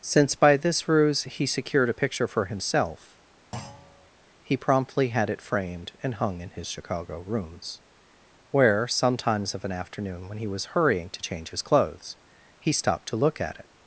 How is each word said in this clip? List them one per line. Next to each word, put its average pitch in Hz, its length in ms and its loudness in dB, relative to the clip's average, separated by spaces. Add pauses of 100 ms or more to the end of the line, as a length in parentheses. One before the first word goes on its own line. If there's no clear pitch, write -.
Since 147 300 4
by 147 240 6
this 160 300 0
ruse 151 360 4
he 135 220 -4
secured 131 420 0
a 117 60 0
picture 127 340 0
for 104 180 0
himself, 95 760 -2 (1200)
he - 140 -2
promptly 131 540 0
had 113 200 0
it 104 100 -4
framed 90 520 -6 (100)
and 131 140 -4
hung 92 240 -2
in 87 100 -10
his 87 160 -10
Chicago 85 540 -8
rooms, 87 640 -8 (680)
where 117 360 4
sometimes 117 680 0
of 98 120 -8
an 95 80 -4
afternoon 92 560 -8
when 107 80 -10
he 113 100 -6
was 98 260 -6
hurrying 110 360 2
to - 120 -12
change 82 300 -8
his - 140 -8
clothes 98 520 0 (440)
he 156 120 0
stopped - 360 -2
to - 80 -4
look 139 240 0
at 80 180 -6
it. - 120 -20 (160)